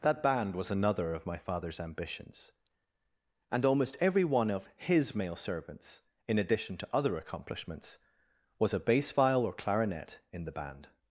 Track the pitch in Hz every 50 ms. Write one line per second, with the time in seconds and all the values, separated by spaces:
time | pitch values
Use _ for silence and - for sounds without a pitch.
0 | - 156 151 - - 135 135 123 110 98 90 92 92 - 101 98 101 104 101 92
1 | 85 82 82 80 - 90 85 82 - - 90 87 85 82 80 - 85 82 80 -
2 | 85 - - - - - - - - - _ _ _ _ _ _ _ _ _ _
3 | _ _ _ _ _ _ _ _ _ _ - 123 123 135 135 139 131 127 - -
4 | 175 190 180 196 185 156 139 123 113 107 101 95 - - _ _ - - 180 160
5 | 139 - - 107 95 87 85 - - - 90 82 73 - 73 - - - - -
6 | _ _ _ _ _ - 110 107 98 - 113 104 - - 92 85 - - - 135
7 | 143 127 87 80 - - - 80 - - - - - - 80 - - - - _
8 | _ _ _ _ _ _ _ _ _ _ _ _ 110 101 - 92 - - 113 139
9 | 135 - - - 131 131 131 127 120 98 - - - 104 101 110 113 104 87 78
10 | - - - - _ _ - 85 82 78 73 78 73 69 69 71 71 - _ _
11 | _ _